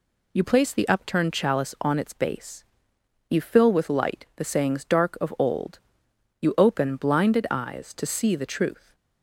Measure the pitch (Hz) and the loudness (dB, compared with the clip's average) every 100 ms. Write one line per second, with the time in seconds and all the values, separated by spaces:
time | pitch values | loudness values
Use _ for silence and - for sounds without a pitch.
0 | _ _ _ 185 185 254 277 - - 185 | _ _ _ -2 2 2 2 -2 0 0
1 | - 180 165 - 143 135 139 - 147 147 | 0 -2 -2 -2 -2 0 -2 -4 -2 -2
2 | - - 101 58 - - _ _ _ _ | -4 -4 -4 -4 -14 -20 _ _ _ _
3 | _ _ _ 160 - 233 233 175 160 139 | _ _ _ -2 4 6 6 2 0 -2
4 | - - - - 160 151 139 139 - 170 | -2 -6 -20 -10 -4 -2 -2 -4 0 0
5 | 175 - 160 - 127 78 50 - _ _ | 0 -4 -8 -2 -2 -2 -8 -14 _ _
6 | _ _ _ _ 156 - 208 - 139 135 | _ _ _ _ 0 4 4 4 -4 -2
7 | 139 147 208 226 - 131 123 65 - - | 0 2 2 0 -2 -6 -6 -12 -14 -10
8 | - - 220 160 135 - 180 - _ _ | -8 -2 -2 -2 -4 -4 -4 -4 _ _
9 | _ _ | _ _